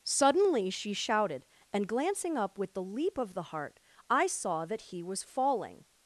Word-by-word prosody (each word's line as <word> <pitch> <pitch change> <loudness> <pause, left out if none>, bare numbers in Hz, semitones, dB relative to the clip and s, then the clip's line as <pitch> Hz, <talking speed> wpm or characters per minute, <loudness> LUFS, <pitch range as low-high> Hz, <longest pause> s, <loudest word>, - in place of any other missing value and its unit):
Suddenly 280 - +5
she 205 +2 -4
shouted, 205 - +1 0.3
and, 205 -1 0
glancing 330 - 0
up 195 -2 -2
with 195 -1 -4
the 190 - -4
leap 280 - -3
of 240 -8 -3
the 185 -2 -5
heart, 155 -2 -8 0.3
I 360 - +6
saw 175 - -1
that 220 +6 -5
he 175 -2 -10
was 190 +2 -4
falling! 270 +1 -1
210 Hz, 180 wpm, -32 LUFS, 185-275 Hz, 0.3 s, I